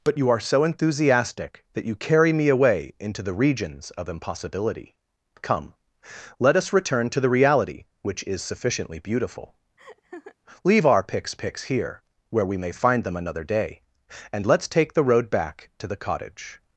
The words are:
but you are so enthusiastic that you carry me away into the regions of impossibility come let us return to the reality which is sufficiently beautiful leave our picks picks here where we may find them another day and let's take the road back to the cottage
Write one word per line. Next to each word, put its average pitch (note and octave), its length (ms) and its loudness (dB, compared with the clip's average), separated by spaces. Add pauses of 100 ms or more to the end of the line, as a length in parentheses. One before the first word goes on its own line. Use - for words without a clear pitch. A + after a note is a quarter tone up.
but D3 140 0
you C3+ 140 2
are A#2 100 4
so C#3 240 2
enthusiastic C#3+ 1080 0
that - 100 -6
you A2+ 100 -4
carry D#3+ 380 4
me D#3 160 2
away B2 540 4
into G2+ 200 -8
the F#2+ 120 -4
regions G2+ 580 -2
of F2 160 -8
impossibility F2+ 880 -8 (460)
come D#2+ 320 -4 (640)
let C#3 180 4
us F3+ 160 0
return B2+ 380 2
to C3+ 100 -2
the B2+ 100 2
reality B2+ 540 2 (180)
which G2 220 -6
is F#2 200 -6
sufficiently F2 560 -6
beautiful - 560 -6 (1080)
leave G3 220 4
our G#2+ 180 6
picks - 320 -8
picks - 280 -8
here A2 380 -4 (280)
where G#2+ 160 0
we G2 100 -4
may F2+ 160 -6
find B2 320 0
them F2 140 -6
another E2 260 -6
day E2+ 380 -4 (500)
and G#2 140 -6
let's D3+ 240 2
take D#3 240 0
the D#3+ 100 2
road A#2+ 260 2
back D#2+ 400 -4 (100)
to G#2 80 -10
the G2 100 -8
cottage - 640 -10 (160)